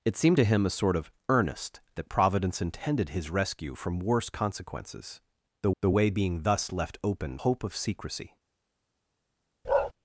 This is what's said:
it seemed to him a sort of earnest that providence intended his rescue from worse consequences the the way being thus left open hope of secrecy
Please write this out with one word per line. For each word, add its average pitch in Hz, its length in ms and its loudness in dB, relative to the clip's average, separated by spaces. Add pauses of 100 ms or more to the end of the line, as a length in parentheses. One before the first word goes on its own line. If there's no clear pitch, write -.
it 110 140 0
seemed 165 220 6
to 127 80 6
him 104 200 4
a 92 60 2
sort 95 240 2
of 80 160 -2 (180)
earnest 113 520 0 (160)
that 82 100 -8
providence 95 540 2
intended 101 480 -2
his 78 200 -6
rescue 82 460 -4
from 87 240 -4
worse 110 300 0
consequences - 920 -8 (420)
the 98 200 2
the 95 120 4
way 104 180 4
being 92 320 0
thus 101 300 0
left 87 320 -4
open 80 360 -4
hope 127 240 0
of 98 100 -6
secrecy - 600 -8 (1700)